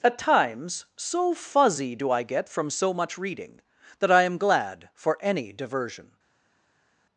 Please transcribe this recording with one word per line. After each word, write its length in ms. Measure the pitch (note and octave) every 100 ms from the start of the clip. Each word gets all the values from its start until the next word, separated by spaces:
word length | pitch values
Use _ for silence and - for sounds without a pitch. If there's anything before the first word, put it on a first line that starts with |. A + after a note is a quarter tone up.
At 140 | A#3+ A#3+
times, 680 | - C4 C3 A2+ E3+ - -
so 400 | - - E4+ F4+
fuzzy 600 | E4 - C#4+ C4+ C#3+ C3+
do 140 | A#2+ C#3
I 140 | B2
get 260 | A#2+ C3 -
from 220 | - D3+
so 200 | - F#3+
much 280 | F3+ E3 -
reading, 420 | F#3+ C#3 F2+ - _ _ - _
that 100 | F#3+
I 140 | F3+
am 160 | F3+ F3
glad 500 | G3+ D#3+ G2+ F#2 -
for 220 | _ D#3 D#3
any 320 | G3+ F#3 G#2+
diversion. 600 | G2 B2 C3 A#2+ - - _ _ _ _ _ _ _ _ _ _